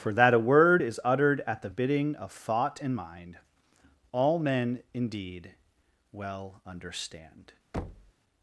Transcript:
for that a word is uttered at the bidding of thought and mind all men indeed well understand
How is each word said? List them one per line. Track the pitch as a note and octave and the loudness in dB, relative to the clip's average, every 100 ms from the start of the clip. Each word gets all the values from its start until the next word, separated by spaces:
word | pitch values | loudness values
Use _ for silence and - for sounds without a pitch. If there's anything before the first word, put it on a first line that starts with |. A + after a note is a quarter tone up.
for | A2+ | -2
that | G#2 B2 | 6 6
a | A#2+ | 6
word | A2+ C#3+ E3+ F3+ | 6 6 8 4
is | B2 A2 | 2 -2
uttered | A#2+ C3+ C#3+ C#3+ | 0 2 2 0
at | - A2 | -4 -6
the | G#2 | -8
bidding | F#2 C3 D3 D3 D3 | -4 -2 0 -2 -6
of | G2 | -12
thought | - - A2 C#3 - | -12 -4 -2 -2 -4
and | C#3+ A#2+ | -6 -6
mind | E2+ E2+ F2 F2 _ _ _ _ _ _ _ | -8 -14 -18 -20 _ _ _ _ _ _ _
all | B2 C#3 E3+ | 0 2 2
men | D3 C3 A#2+ B2 _ | 0 0 -2 -4 _
indeed | B2 A#2+ G#2+ F#2 F2+ F2 _ _ _ _ _ _ | -6 -4 -6 -10 -12 -18 _ _ _ _ _ _
well | G2+ G2 G2 G2 F#2 F#2 | -12 -10 -10 -12 -16 -16
understand | F2+ F2+ - - E2 D#2 - - _ _ - - - _ _ _ _ | -14 -12 -12 -14 -16 -20 -20 -20 _ _ -10 -10 -18 _ _ _ _